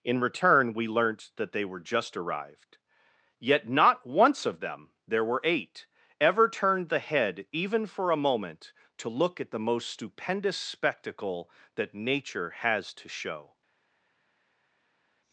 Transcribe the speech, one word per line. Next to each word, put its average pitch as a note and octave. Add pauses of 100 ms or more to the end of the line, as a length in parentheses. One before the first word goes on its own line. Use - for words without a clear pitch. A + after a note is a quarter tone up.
In B2
return B2+
we A2+
learnt A2
that G#2
they G#2
were F#2
just A2+
arrived; D2+ (640)
yet C3+
not D3
once G3+
of F2+
them D2+ (140)
(there A2
were A#2+
eight) D#3+ (360)
ever F#3+
turned F#3+
the D3+
head, A#2+
even G3+
for F3+
a D3+
moment, G#2 (240)
to -
look D3+
at -
the A#2
most A#2
stupendous F#3
spectacle G2 (260)
that G#2
nature A2
has G#2+
to -
show. D#2+ (1800)